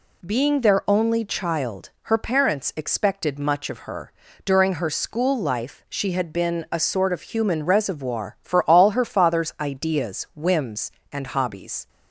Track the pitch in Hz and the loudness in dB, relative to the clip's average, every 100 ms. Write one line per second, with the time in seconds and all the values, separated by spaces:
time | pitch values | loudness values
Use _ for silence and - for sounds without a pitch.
0 | _ _ 170 226 294 285 220 196 - 202 | _ _ -2 0 2 4 4 4 4 2
1 | 226 226 208 - 180 160 127 101 - _ | 4 0 -2 -4 -2 -2 -2 -6 -14 _
2 | - 220 - 262 262 143 - - - - | -2 -2 0 0 0 -2 -6 -8 -6 0
3 | 202 - 156 139 143 143 - 120 - 87 | 0 0 -4 -2 -2 -2 -4 -10 -8 -10
4 | 76 _ - - - 190 190 156 160 - | -10 _ -20 -10 2 4 4 0 -4 -4
5 | - 226 262 269 160 123 127 - _ - | -6 -2 0 0 0 -2 -4 -12 _ -6
6 | 202 180 170 165 175 170 165 165 - 190 | -2 -2 -2 -2 0 -2 -4 -4 -2 0
7 | 190 180 - 220 214 160 151 202 208 151 | 0 -2 -4 -2 0 0 2 2 2 -6
8 | 131 117 101 - - 180 - 175 202 208 | -4 -4 -6 -10 0 0 6 8 8 4
9 | 233 202 170 165 160 - 147 127 160 151 | 0 2 4 2 -2 -4 -6 -4 -2 -2
10 | 113 92 - - 165 175 127 104 - _ | -2 -8 -12 -4 0 0 -2 -8 -10 _
11 | _ 143 131 147 123 101 90 - - _ | _ -8 -4 -2 -2 -6 -12 -12 -12 _
12 | _ | _